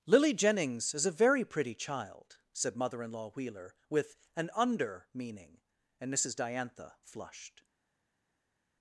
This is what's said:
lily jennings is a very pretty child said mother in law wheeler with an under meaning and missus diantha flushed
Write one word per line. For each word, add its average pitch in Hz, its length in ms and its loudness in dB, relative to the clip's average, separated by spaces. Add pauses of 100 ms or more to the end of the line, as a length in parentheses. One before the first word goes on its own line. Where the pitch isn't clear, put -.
lily 277 260 8
jennings 170 600 2
is 147 100 -2
a 190 60 4
very 233 340 4
pretty 123 300 -2
child - 640 -8 (120)
said 120 240 -2
mother 123 280 -2
in 113 80 -8
law 113 220 -8
wheeler 104 420 -8 (120)
with 151 280 0 (200)
an 165 200 -4
under 196 580 0
meaning 107 480 -12 (380)
and 127 100 -8
missus 135 240 -2
diantha 120 680 -6
flushed - 580 -16 (1200)